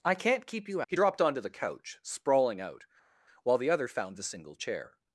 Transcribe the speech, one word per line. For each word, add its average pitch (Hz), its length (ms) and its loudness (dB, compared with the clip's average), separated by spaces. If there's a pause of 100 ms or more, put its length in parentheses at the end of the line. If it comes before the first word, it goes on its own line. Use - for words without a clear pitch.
"I 180 120 2
can't 226 320 0
keep 208 200 -8
you. 190 200 -4
He - 80 -4
dropped 190 300 4
onto 143 180 4
the 98 100 -6
couch, - 520 -8
sprawling 127 580 2
out, 85 240 -10 (600)
while 123 140 4
the 127 120 0
other 151 180 2
found 98 280 -6
the 98 80 -12
single 78 320 -12
chair. 87 420 -8 (180)